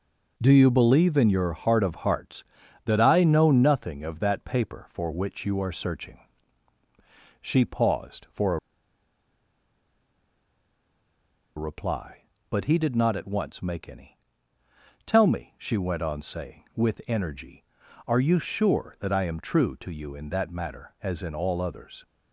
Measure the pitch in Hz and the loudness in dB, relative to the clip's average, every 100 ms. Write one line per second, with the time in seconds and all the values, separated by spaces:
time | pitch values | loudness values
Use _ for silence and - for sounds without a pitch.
0 | _ _ _ _ 120 139 131 123 117 139 | _ _ _ _ 6 8 8 6 6 6
1 | 180 147 113 95 90 82 - 117 98 82 | 4 4 4 2 0 -2 0 2 2 -2
2 | 101 87 - - _ _ - _ - 107 | -2 -2 -4 -20 _ _ -20 _ -2 4
3 | 120 170 170 151 160 131 139 139 90 71 | 4 6 4 4 6 6 4 2 -4 -8
4 | 78 85 101 98 - 127 113 80 - - | -8 -4 -2 -2 -4 -4 -4 -8 -14 -8
5 | 85 80 98 - 101 98 95 - 90 80 | -6 -4 -6 -6 -4 -2 -4 -4 -6 -6
6 | - 65 _ _ _ _ _ _ _ _ | -12 -18 _ _ _ _ _ _ _ _
7 | _ _ - _ - 131 117 - 113 69 | _ _ -20 _ 0 0 0 0 0 0
8 | - - - - 101 82 _ _ _ _ | -6 -18 -18 -4 -2 -2 _ _ _ _
9 | _ _ _ _ _ _ _ _ _ _ | _ _ _ _ _ _ _ _ _ _
10 | _ _ _ _ _ _ _ _ _ _ | _ _ _ _ _ _ _ _ _ _
11 | _ _ _ _ _ 76 78 - 95 71 | _ _ _ _ _ -8 -8 -6 -4 -4
12 | - - _ _ _ 104 98 160 151 120 | -8 -20 _ _ _ -4 0 0 0 0
13 | 117 98 98 101 76 - 90 87 - 67 | 0 -2 -4 -6 -6 -6 -6 -6 -10 -18
14 | - _ _ _ _ _ _ _ _ _ | -20 _ _ _ _ _ _ _ _ _
15 | - 226 202 85 - _ - 107 90 85 | 2 4 4 2 -6 _ -4 -2 -2 -2
16 | 80 76 - - 69 - _ - 113 - | -4 -6 -8 -12 -12 -16 _ -2 -2 -2
17 | - 113 87 69 65 - _ _ _ - | -4 -4 -4 -8 -14 -20 _ _ _ -20
18 | - 120 139 175 - - 214 113 - - | -2 0 2 0 0 0 2 2 -4 -8
19 | 98 98 90 82 - 165 107 - - 78 | -2 -2 -2 -4 -2 0 0 -2 -10 -8
20 | 73 71 76 95 92 87 82 60 - _ | -10 -10 -6 -4 -4 -6 -8 -10 -20 _
21 | 98 85 87 76 92 90 90 60 - - | -8 -6 -6 -4 -4 -2 -4 -8 -18 -20
22 | - _ _ | -20 _ _